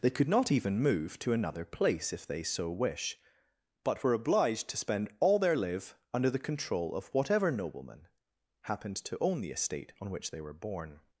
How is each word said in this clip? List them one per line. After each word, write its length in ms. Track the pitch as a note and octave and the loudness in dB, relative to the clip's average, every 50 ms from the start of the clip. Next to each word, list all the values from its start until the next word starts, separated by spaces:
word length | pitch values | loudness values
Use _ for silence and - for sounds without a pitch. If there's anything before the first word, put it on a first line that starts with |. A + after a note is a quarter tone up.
They 80 | - C3 | 4 2
could 180 | - - C#3 | 4 4 2
not 240 | C#3+ F#3+ A#3+ C4 - | 4 4 4 4 4
even 300 | D3+ B2 - G2+ G2 G#2+ | 2 2 2 2 0 4
move 380 | C#3 D3 G#2+ D#2+ D#2 F2 - - | 4 4 4 2 0 -4 -8 -4
to 140 | - B2 A#2 | 0 0 2
another 320 | A#2 G#2+ D#2+ D2+ E2+ E2+ | 2 0 -2 -2 -6 -8
place 460 | - - - F#3+ F3 G2 D#2+ - - | -8 -2 0 2 2 2 0 -2 -4
if 140 | F2 - - | -6 -6 -6
they 180 | - D2 E2 E2 | -6 -4 -4 -2
so 280 | - - - F2 E2+ | -4 -2 -2 -2 -2
wish, 480 | E2+ F#2 B2 A2+ C#2+ - - - - _ _ _ _ _ _ _ _ _ _ _ _ _ _ | 0 0 0 -2 -2 -4 -6 -6 -8 _ _ _ _ _ _ _ _ _ _ _ _ _ _
but 200 | C3+ A2+ - - | -2 -2 2 2
were 100 | B2+ A#2+ | 2 2
obliged 540 | A2 A2+ C#3+ F#3 G#3+ E3 A#2+ A2+ - - - | 2 2 2 4 4 4 2 0 -2 -6 -6
to 80 | - | -6
spend 360 | - - - G#2+ G2+ G#2 - - _ | -6 -2 0 0 0 0 -4 0 _
all 180 | D#3 F#3 G3+ | 4 4 6
their 180 | G#3 F#3+ F3 D#3+ | 6 4 4 4
live 400 | B2+ F#2+ F2+ F2 F#2+ - - - _ _ _ - | 2 2 0 -2 -4 -6 -10 -18 _ _ _ -2
under 160 | B2 B2+ C3 | 2 2 2
the 100 | B2 C3+ | 2 2
control 560 | - - D3+ C#3+ - - G#2+ F2 E2+ D#2+ D#2 | -2 -4 -4 -4 -2 -2 0 0 0 -2 -4
of 120 | F#2 - | -4 -6
whatever 440 | - - C3 C3+ - G#3 G#3+ G3 F3 | 0 0 0 2 4 2 2 4 2
nobleman 560 | C3+ G#2+ F#2 D#2+ C#2 C2+ C2 B1 A1 - E2 - _ _ _ _ _ _ _ _ _ _ - | 0 0 -2 -4 -6 -8 -12 -12 -16 -18 -20 -20 _ _ _ _ _ _ _ _ _ _ -6
happened 320 | - G#2+ - - G#2 F#2+ | -6 -6 -4 -4 -8 -8
to 200 | - _ - - - | -6 _ -8 -4 0
own 220 | - F#3 F#3 D3 | 0 0 0 -2
the 100 | G2 D#2 | -4 -4
estate 420 | C2 - - - - D2 - - - _ | -4 -4 -4 -4 -4 -6 -6 -10 -12 _
on 80 | G2+ G2 | -8 -6
which 220 | F#2 - - - | -6 -6 -8 -8
they 100 | - D#2+ | -8 -8
were 120 | D2+ D2+ D2 | -10 -10 -10
born. 480 | D#2 - G#2+ G2 F2 D#2+ D#2 D2 D2+ _ _ _ _ | -8 -8 -6 -6 -6 -8 -8 -12 -18 _ _ _ _